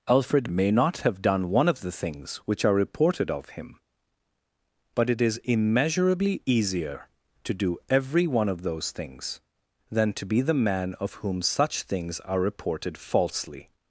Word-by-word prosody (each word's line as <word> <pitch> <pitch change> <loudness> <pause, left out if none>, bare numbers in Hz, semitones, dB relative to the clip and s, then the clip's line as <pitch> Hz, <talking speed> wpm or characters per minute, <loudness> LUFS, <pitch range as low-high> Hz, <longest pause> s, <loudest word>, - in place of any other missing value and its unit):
Alfred 130 +1 +3
may 95 +3 +2
not 130 - +3
have 110 -8 0
done 95 -4 +2
one 105 - +5
of 175 - -1
the 90 - -5
things 75 -6 -7
which 105 -1 -1
are 105 - +6
reported 155 - +2
of - - -6
him, - - -14 1.1
but 120 +1 +2
it 120 -1 +1
is 115 -1 +2
immeasurably 160 - +2
easier 95 - 0 0.4
to - - -2
do 90 -2 -1
every 135 +6 +3
one 115 -8 +1
of 90 -3 -4
those 80 -3 -3
things 65 -1 -8 0.5
than 110 -1 +1
to - - -6
be 110 +5 +2
the 160 +5 +1
man 95 -8 0
of 100 - -5
whom 95 -3 -4
such 145 - +2
things 85 -3 -5
are 95 0 -2
reported 100 +2 -3
falsely. - - -2
110 Hz, 165 wpm, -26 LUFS, 95-130 Hz, 1.1 s, are